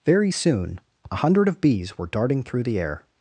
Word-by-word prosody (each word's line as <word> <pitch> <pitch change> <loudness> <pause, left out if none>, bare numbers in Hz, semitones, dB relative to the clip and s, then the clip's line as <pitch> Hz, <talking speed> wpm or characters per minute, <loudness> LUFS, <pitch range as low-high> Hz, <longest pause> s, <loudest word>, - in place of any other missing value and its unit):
Very 190 +5 +4
soon 95 - -1 0.3
a 95 - -4
hundred 185 - +4
of 190 -3 0
bees 105 - +1
were 90 - -6
darting 125 +9 -1
through 125 0 -4
the 115 -5 -2
air. 75 -4 -5
125 Hz, 205 wpm, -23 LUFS, -, 0.3 s, Very